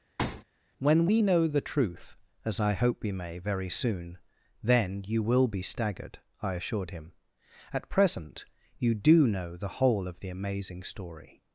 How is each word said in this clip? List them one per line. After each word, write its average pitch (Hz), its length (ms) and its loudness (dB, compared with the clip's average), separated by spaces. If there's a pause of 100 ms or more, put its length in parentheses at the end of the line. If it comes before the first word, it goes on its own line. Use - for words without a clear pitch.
(760)
"When 156 280 4
we 214 180 4
know 180 280 4
the 147 140 0
truth - 560 -2 (280)
as 110 160 -2
I 104 120 2
hope 123 300 0
we 101 100 -2
may 90 260 -8
very 95 300 -4
soon 87 500 -2 (440)
then 101 440 2
you 110 160 0
will 123 240 4
be 101 160 -4
staggered," - 560 -4 (220)
I 98 140 -2
assured 90 360 -4
him. 82 220 -12 (600)
"At - 160 -6
present 170 560 0 (320)
you 117 180 2
do 147 320 6
know 90 300 -2
the 95 120 -6
whole 110 380 2
of 90 140 -8
the 95 80 -6
amazing 95 540 -4
story. 85 600 -10 (120)